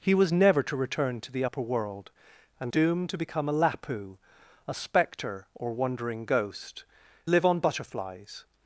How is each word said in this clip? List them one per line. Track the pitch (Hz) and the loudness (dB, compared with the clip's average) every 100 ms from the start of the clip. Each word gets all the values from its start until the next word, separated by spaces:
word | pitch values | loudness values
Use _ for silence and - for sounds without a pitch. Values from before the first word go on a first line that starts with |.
He | - | 4
was | 190 185 | 4 4
never | 175 196 151 | 6 6 6
to | 131 | 0
return | 135 131 - 135 120 | -2 -2 0 -2 -2
to | - | -6
the | 127 | -4
upper | 127 - | -2 -2
world, | 117 123 104 101 - _ - - _ _ | -2 -2 -2 -8 -16 _ -20 -20 _ _
and | 127 | -2
doomed | 147 165 170 180 | 2 2 0 -4
to | 156 | -6
become | 165 160 147 | -4 -2 -2
a | |
lapu | 151 165 - - 110 98 95 _ _ - _ - | 2 2 0 -6 -8 -8 -14 _ _ -20 _ -12
a | |
spectre | - - 185 170 - 123 98 - | -10 0 2 2 -4 -8 -8 -12
or | - 120 | -8 -6
wandering | 117 131 123 120 113 | -2 -2 -2 -6 -6
ghost | 113 127 104 - - - - _ _ _ - | 0 0 0 -8 -16 -18 -20 _ _ _ 2
live | 175 180 | 4 4
on | 175 | 4
butterflies. | 156 - - 117 95 95 101 - - _ | 0 -2 -8 -8 -8 -10 -16 -18 -20 _